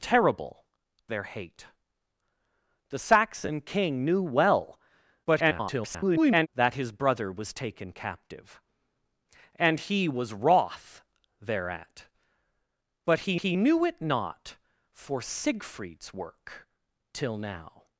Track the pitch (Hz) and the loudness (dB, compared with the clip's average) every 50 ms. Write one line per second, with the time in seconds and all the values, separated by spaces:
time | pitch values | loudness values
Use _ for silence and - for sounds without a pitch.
0 | - - 240 247 208 151 104 82 73 64 - _ _ _ _ _ _ _ _ _ | 0 4 4 6 6 4 2 0 -8 -12 -12 _ _ _ _ _ _ _ _ _
1 | _ - 113 104 98 - - 110 92 80 _ - - - _ _ _ _ _ _ | _ -8 -6 -6 -6 -8 -10 -12 -12 -12 _ -20 -20 -20 _ _ _ _ _ _
2 | _ _ _ _ _ _ _ _ _ _ _ _ _ _ _ _ _ _ - - | _ _ _ _ _ _ _ _ _ _ _ _ _ _ _ _ _ _ -10 -8
3 | - - 226 208 220 - - - - 185 156 151 - - - 202 196 165 139 127 | 4 6 6 6 6 2 -4 -8 -6 -4 -4 -6 -6 -4 -2 0 0 0 0 0
4 | 127 156 180 196 185 160 117 135 170 202 170 98 - - - _ _ _ _ _ | 0 0 0 0 0 0 2 4 4 6 4 2 0 -4 -18 _ _ _ _ _
5 | _ _ _ _ _ - 160 151 165 156 - - 110 92 - 123 107 - - 87 | _ _ _ _ _ 0 2 4 4 2 2 2 -4 -2 -2 -4 -4 -4 -4 -2
6 | - 196 175 311 320 285 214 165 160 - _ 127 123 123 120 139 131 117 104 - | 0 2 2 4 4 6 6 4 2 2 _ 2 2 2 2 -2 -6 -6 -4 0
7 | 139 135 127 110 110 95 92 101 107 - - - 135 110 - - 101 92 87 - | 2 2 2 2 -2 -4 -4 -6 -8 -8 -8 -8 -8 -8 -8 -8 -14 -14 -12 -8
8 | - 104 87 _ _ _ 85 - - - - - _ _ _ _ _ _ _ _ | -8 -8 -8 _ _ _ -18 -18 -18 -20 -20 -20 _ _ _ _ _ _ _ _
9 | _ _ _ _ _ _ _ - - _ _ - 175 165 160 151 - - 202 196 | _ _ _ _ _ _ _ -20 -20 _ _ 0 2 2 2 0 -2 -2 0 0
10 | 185 160 135 123 123 104 110 98 110 151 180 175 110 82 - - - - - - | 0 0 0 -2 -4 -4 -6 0 4 6 6 6 4 0 -8 -16 -18 -20 -20 -20
11 | _ _ _ _ _ _ _ _ 104 107 110 98 90 90 87 82 82 _ _ - | _ _ _ _ _ _ _ _ -6 -4 -4 -2 -2 -4 -6 -8 -12 _ _ -20
12 | - _ _ _ _ _ _ _ _ _ _ _ _ _ _ _ _ _ _ _ | -20 _ _ _ _ _ _ _ _ _ _ _ _ _ _ _ _ _ _ _
13 | _ - 165 - - 202 185 170 - 196 170 185 214 285 330 330 339 339 320 _ | _ 0 0 0 0 -2 -2 0 0 0 0 2 4 4 4 2 2 -2 -2 _
14 | - 156 139 120 101 85 - _ _ - - _ _ _ _ _ _ _ _ - | -2 -2 0 0 -2 -6 -10 _ _ -20 -20 _ _ _ _ _ _ _ _ -20
15 | - - 139 127 - - - - - 302 247 208 - - - - 104 87 82 _ | -8 -6 -6 -6 -6 -8 -10 -4 -2 -2 -2 -2 -8 -12 -12 -12 -12 -12 -12 _
16 | - - - 95 90 82 _ _ _ - - - - _ _ _ _ _ _ _ | -18 -14 -10 -10 -10 -10 _ _ _ -20 -20 -20 -20 _ _ _ _ _ _ _
17 | _ _ - - 147 123 110 104 107 104 95 85 78 76 _ - _ _ _ | _ _ -8 -6 -4 -4 -4 -6 -6 -8 -10 -10 -14 -18 _ -20 _ _ _